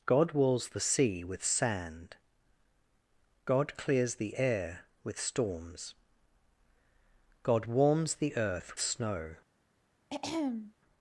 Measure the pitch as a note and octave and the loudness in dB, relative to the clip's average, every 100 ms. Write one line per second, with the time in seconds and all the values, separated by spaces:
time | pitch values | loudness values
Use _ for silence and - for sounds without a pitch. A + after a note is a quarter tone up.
0 | - B2+ E3 D3 C3 B2 - G2+ - - | 4 4 4 4 4 4 -2 -4 0 4
1 | B2+ F2+ F2 F#2 - - B2 G2 E2+ D#2+ | 2 2 -8 -6 -2 0 0 0 -6 -12
2 | E2+ - _ _ _ _ _ _ _ _ | -16 -20 _ _ _ _ _ _ _ _
3 | _ _ _ _ - C3 D3 - - C3 | _ _ _ _ 0 2 2 -4 2 2
4 | B2 - G#2 - C3 G#2+ F2 F2 - _ | 2 -2 -6 0 0 0 -2 -10 -18 _
5 | A2+ - - - G#2+ E2+ E2+ E2 - - | -10 -6 -4 0 -2 -2 -10 -14 -16 -18
6 | _ _ _ _ _ _ _ _ _ _ | _ _ _ _ _ _ _ _ _ _
7 | _ _ _ _ - A2+ A2+ A#2+ C#3+ D#3 | _ _ _ _ 2 2 2 4 4 4
8 | D#3 - D3 A#2+ G#2+ F2 - - - - | 0 -2 -2 0 -2 -4 -8 -6 -6 -4
9 | A2 F#2 D#2+ D#2+ _ _ _ _ _ _ | -4 -4 -6 -14 _ _ _ _ _ _
10 | _ D4 - D#4+ C#4 A3+ G#3+ _ _ _ | _ -10 -4 -2 -2 -2 -8 _ _ _